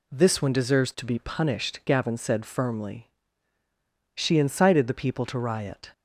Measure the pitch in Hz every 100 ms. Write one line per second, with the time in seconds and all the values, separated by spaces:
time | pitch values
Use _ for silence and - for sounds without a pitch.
0 | _ 135 180 - 143 131 120 139 131 -
1 | 120 120 - - 156 110 - - - 135
2 | 120 117 - 110 110 - 127 110 104 113
3 | - _ _ _ _ _ _ _ _ _
4 | _ - - 160 143 - 190 165 120 123
5 | 135 - 120 127 120 110 101 - - _